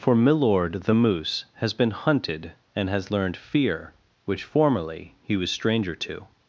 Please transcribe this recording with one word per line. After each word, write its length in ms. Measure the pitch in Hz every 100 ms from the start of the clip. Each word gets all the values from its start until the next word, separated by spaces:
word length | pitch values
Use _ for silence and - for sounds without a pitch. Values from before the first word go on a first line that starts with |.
For 140 | -
Milord 580 | 117 123 156 127 95 87 92
the 100 | 101
Moose 500 | 113 117 87 78 - - -
has 180 | 113
been 180 | - 117
hunted 640 | 107 - 143 - 80 85 - _
and 140 | 104 95
has 240 | 98 92
learned 240 | 104 92 85
fear, 560 | - 151 127 82 82 _ _ _
which 200 | - 98
formerly 720 | - 147 151 110 80 82 80 _
he 120 | - 101
was 160 | 87
stranger 420 | - 110 113 92
to. 340 | 78 - 82 - _